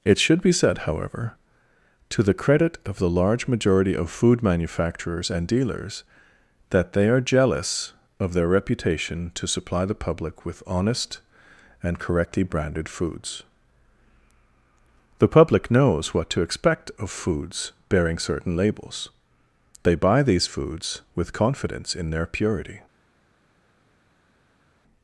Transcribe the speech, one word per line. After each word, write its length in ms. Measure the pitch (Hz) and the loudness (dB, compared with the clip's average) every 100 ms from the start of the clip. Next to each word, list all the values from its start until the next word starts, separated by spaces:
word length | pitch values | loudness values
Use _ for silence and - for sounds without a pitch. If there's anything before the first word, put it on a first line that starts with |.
It 140 | 110 95 | 4 2
should 240 | - 165 | 4 4
be 100 | 185 | 4
said, 280 | 175 120 92 | 4 2 0
however, 580 | - 78 95 - 117 - _ _ _ _ _ _ _ | -4 -4 -6 -6 -8 -10 _ _ _ _ _ _ _
to 140 | - | 0
the 100 | 101 | 2
credit 440 | 92 - 151 165 - | 2 2 4 2 -2
of 120 | - 98 | -10 -2
the 120 | 92 | 0
large 380 | 87 92 120 - | 2 2 0 -2
majority 480 | 120 104 95 95 | 0 4 4 4
of 140 | - 85 | 0 -4
food 320 | - 117 120 | 2 4 4
manufacturers 880 | 110 87 80 - 85 - - 85 90 | 4 2 -2 -2 -4 -4 -8 -6 -4
and 180 | 87 85 | -4 0
dealers 560 | 120 127 - 104 - _ _ _ _ _ _ _ | 0 0 -4 -10 -14 _ _ _ _ _ _ _
that 220 | 92 87 | 0 2
they 140 | 101 104 | 2 4
are 140 | 127 | 2
jealous 720 | 127 131 131 71 - - - _ _ _ | 2 2 4 0 -4 -6 -10 _ _ _
of 140 | 95 | -2
their 140 | 87 85 | 0 2
reputation 840 | 95 - 120 - 78 - 82 87 | 2 2 -2 -2 -2 -4 -8 -8
to 120 | - 92 | -8 -6
supply 380 | - - 90 | -6 -4 -4
the 100 | 95 | -2
public 500 | 104 - 80 80 - | -4 -6 -6 -8 -8
with 180 | 85 82 | -12 -12
honest 540 | - 92 98 123 - - _ _ - - - _ | -4 -2 0 -2 -6 -12 _ _ -20 -20 -20 _
and 160 | 87 85 | -6 -4
correctly 440 | - 87 85 - | -2 0 0 -2
branded 460 | 92 80 76 78 90 | -2 -2 -4 -8 -10
foods. 540 | - 85 - - - - _ _ _ _ _ _ _ _ _ _ _ _ _ _ _ _ _ | -6 -6 -6 -12 -14 -18 _ _ _ _ _ _ _ _ _ _ _ _ _ _ _ _ _
The 80 | 107 | 6
public 420 | 160 160 101 - | 8 8 4 4
knows 440 | 120 143 78 - | 4 4 2 0
what 160 | 87 80 | -2 -2
to 100 | - | -2
expect 480 | 85 - 170 160 - - | -2 0 0 0 -8 -10
of 140 | 98 | -10
foods 640 | - - 76 82 - - _ _ | -6 -4 -4 -6 -10 -12 _ _
bearing 280 | 95 85 85 | 2 2 -2
certain 380 | - 76 92 | -4 -4 -2
labels, 540 | 82 104 - - - - _ _ _ _ _ _ - | 0 0 -2 -12 -14 -14 _ _ _ _ _ _ -2
they 120 | 92 | 0
buy 260 | 85 92 123 | 2 4 4
these 240 | 139 90 | 4 2
foods 560 | - - 71 80 - - _ | 0 -4 -8 -8 -10 -12 _
with 160 | - 82 | -6 -6
confidence 640 | - 113 143 87 - - | 0 -2 0 -6 -8 -10
in 140 | - 80 | -8 -4
their 160 | 80 | -4
purity. 560 | 82 - 107 95 - - _ _ _ _ _ _ _ _ _ _ _ _ _ _ _ _ _ _ _ _ _ _ | -6 -2 -2 -2 -8 -16 _ _ _ _ _ _ _ _ _ _ _ _ _ _ _ _ _ _ _ _ _ _